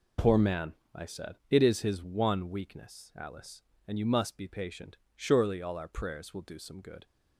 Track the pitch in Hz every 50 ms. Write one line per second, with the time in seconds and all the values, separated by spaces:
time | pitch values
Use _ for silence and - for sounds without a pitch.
0 | _ _ _ - - 120 110 107 104 101 92 85 82 82 - _ _ _ _ -
1 | 85 - - - - - - _ _ _ 139 139 131 123 110 - - 107 101 87
2 | 87 90 90 104 113 110 101 95 90 87 92 101 92 _ - 98 - - - -
3 | - - _ - 78 73 64 - - - - - _ _ _ _ _ - 104 104
4 | 107 113 123 120 110 - _ - 98 90 - 104 95 87 - - - - - _
5 | _ _ _ _ - - 143 127 110 104 95 90 87 87 87 85 80 - - -
6 | 107 90 76 76 76 - - 98 87 - 82 78 - - - 95 92 87 80 -
7 | - _ _ _ _ _ _